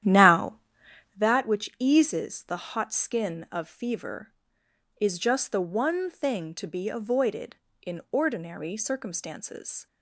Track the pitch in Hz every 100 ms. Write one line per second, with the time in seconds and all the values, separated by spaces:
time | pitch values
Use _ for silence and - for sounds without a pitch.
0 | 202 196 190 170 - - _ _ - -
1 | _ 190 214 254 226 208 - _ 262 302
2 | 311 165 - - - 175 - 226 214 -
3 | - 233 202 165 - 175 160 - 240 226
4 | - 104 208 _ _ _ _ _ _ _
5 | 208 175 233 262 - 202 175 202 285 349
6 | 370 - 285 214 160 165 175 180 196 233
7 | 214 247 247 214 - - _ _ - 175
8 | - 269 311 214 170 165 160 214 - 269
9 | 196 165 165 - - - - - - _